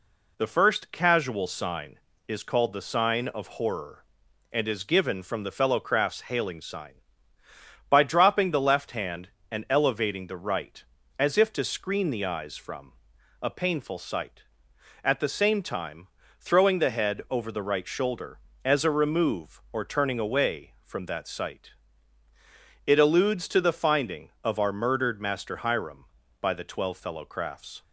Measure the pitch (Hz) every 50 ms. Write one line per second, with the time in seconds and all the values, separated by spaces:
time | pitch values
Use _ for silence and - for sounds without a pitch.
0 | _ _ _ _ _ _ _ _ 110 - - 165 190 214 202 - - _ - -
1 | 175 175 170 165 139 131 113 101 95 90 - - 107 90 85 80 76 69 - _
2 | _ _ _ _ _ - 110 104 - - - 120 120 113 101 101 - - - 120
3 | 113 113 113 117 123 127 - 107 95 - - - 120 110 95 82 73 71 - -
4 | _ _ _ _ _ _ _ _ _ _ - 117 107 110 107 98 - - 156 190
5 | 170 135 101 95 92 - 120 110 98 98 - - 135 131 127 110 - - 123 110
6 | 104 92 - - - - 123 120 110 95 85 82 - - - 80 76 71 65 64
7 | _ _ _ _ _ _ _ _ _ - - - - - - - - _ 139 143
8 | 147 123 160 170 180 202 196 214 190 185 151 139 135 139 139 139 - - - 117
9 | 101 90 85 87 87 - _ _ _ _ 113 107 107 - 131 147 151 139 113 101
10 | 113 104 95 95 92 87 95 87 90 104 98 90 71 - _ - - _ _ _
11 | _ _ _ - 139 147 - 208 220 - - - 123 - - - - 180 196 202
12 | 196 160 123 104 98 92 87 80 76 76 - - - - 82 71 71 65 - _
13 | _ _ _ _ _ _ _ _ - - - - 180 185 175 147 - - 95 87
14 | - - - 90 80 - _ - _ _ _ _ _ _ _ _ _ - - -
15 | - 131 139 - 156 139 - - 202 208 214 202 180 - 120 90 85 76 76 82
16 | 87 _ _ _ _ - _ _ - - 175 185 196 196 190 175 160 131 113 120
17 | 107 104 104 104 - _ 131 123 107 113 101 107 98 101 101 95 90 - - -
18 | 131 127 123 98 87 67 69 - - - - _ - 131 143 139 147 160 147 151
19 | 151 147 156 170 170 147 110 87 78 - - - - - - 110 104 - - 147
20 | 143 135 127 117 110 107 120 139 139 107 82 73 71 - - _ _ _ - 101
21 | 92 87 87 82 76 - - - 95 82 67 - _ - - _ _ _ _ _
22 | _ _ _ _ _ _ _ _ _ - - - - - - _ _ - 143 147
23 | 147 151 160 175 196 208 214 180 - - - 190 165 175 156 - - 151 151 147
24 | 127 95 87 76 78 - _ _ - 117 104 107 104 101 98 101 113 123 131 127
25 | 131 123 110 101 104 101 98 92 - - 92 - - 117 120 113 90 78 69 67
26 | - _ _ _ _ _ _ _ - 95 92 85 85 - - - 98 95 90 -
27 | - 87 82 80 78 _ - 90 85 78 69 - - - - - _ _